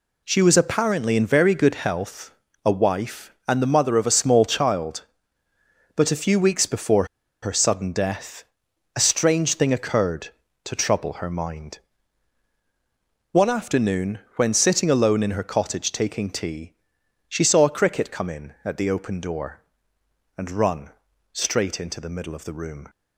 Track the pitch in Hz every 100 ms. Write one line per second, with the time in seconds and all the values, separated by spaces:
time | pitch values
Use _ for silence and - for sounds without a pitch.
0 | _ _ - - 185 170 165 - 226 190
1 | 113 113 110 143 180 180 147 - 107 87
2 | 98 - - _ _ _ 107 95 104 92
3 | 117 - - _ - 127 131 151 131 117
4 | 113 - 135 120 110 - 135 95 80 -
5 | _ _ _ _ _ _ _ _ _ -
6 | 147 151 - 202 190 185 - - - 104
7 | 90 _ _ _ 101 - - 98 95 87
8 | 95 98 - - _ _ _ _ _ -
9 | - - 160 160 160 - 139 127 - 113
10 | 92 80 - _ _ _ - - - 107
11 | 76 - 87 87 82 78 76 - _ _
12 | _ _ _ _ _ _ _ _ _ _
13 | _ _ _ 170 202 240 - 135 107 95
14 | 95 107 _ - 117 107 180 180 170 131
15 | 113 107 104 95 95 110 107 90 - -
16 | 107 - 98 - 87 78 82 _ _ _
17 | _ _ _ - - 165 147 - 196 -
18 | - - 90 76 73 - 104 78 98 95
19 | - 92 87 80 67 - _ _ _ _
20 | _ _ _ - 92 95 104 80 71 _
21 | _ _ _ - - 120 98 - 85 -
22 | 85 87 82 78 - 78 80 73 71 _
23 | _